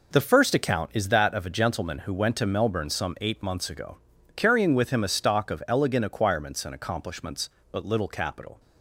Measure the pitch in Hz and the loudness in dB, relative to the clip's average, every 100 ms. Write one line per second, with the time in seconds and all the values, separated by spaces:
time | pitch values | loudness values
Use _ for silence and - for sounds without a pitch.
0 | _ 143 - 262 269 - - 85 80 113 | _ 2 6 4 6 2 2 -2 0 -2
1 | 98 110 104 104 90 85 117 117 85 73 | 4 4 4 0 -6 2 2 2 -4 -6
2 | - 95 107 117 107 98 117 90 76 - | -6 0 0 0 0 2 2 0 -4 -4
3 | 92 87 104 110 98 92 - 65 52 - | -4 -4 -6 -6 -6 -6 -6 -10 -12 -14
4 | _ _ _ - 214 240 190 127 120 123 | _ _ _ 0 2 4 4 4 2 0
5 | 101 - 123 104 - 85 - 123 147 127 | 0 0 2 0 -2 -8 0 0 2 0
6 | 104 - 104 80 71 69 - 67 - 82 | -2 0 2 2 -4 -8 -10 -10 -8 -6
7 | 90 87 82 71 - _ _ 95 92 110 | -8 -10 -12 -10 -10 _ _ -10 -2 -2
8 | 95 - 80 - - - _ _ | -2 -4 -6 -6 -18 -20 _ _